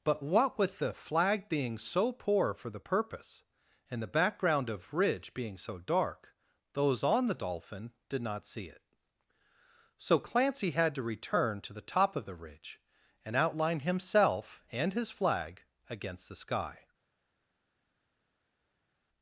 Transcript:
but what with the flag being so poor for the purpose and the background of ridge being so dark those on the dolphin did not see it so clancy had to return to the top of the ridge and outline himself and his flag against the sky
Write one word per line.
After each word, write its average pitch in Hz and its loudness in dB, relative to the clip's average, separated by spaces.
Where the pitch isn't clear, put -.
but 147 0
what 196 2
with 196 0
the 120 -2
flag 180 0
being 127 0
so 208 0
poor 196 2
for - -8
the 107 -8
purpose - -4
and 117 -4
the 107 -4
background 156 2
of 104 -6
ridge 156 0
being 110 -6
so 95 -8
dark 120 -2
those 143 2
on 233 4
the 202 0
dolphin 98 -6
did 131 -2
not 104 -4
see 104 -8
it - -18
so 160 2
clancy 254 0
had 156 2
to 139 -4
return 113 -2
to - -12
the 104 -10
top 196 0
of 120 -4
the 92 -10
ridge 80 -16
and 113 -6
outline 156 2
himself 175 2
and 151 -2
his 226 -4
flag 90 -2
against 101 -8
the 95 -12
sky - -6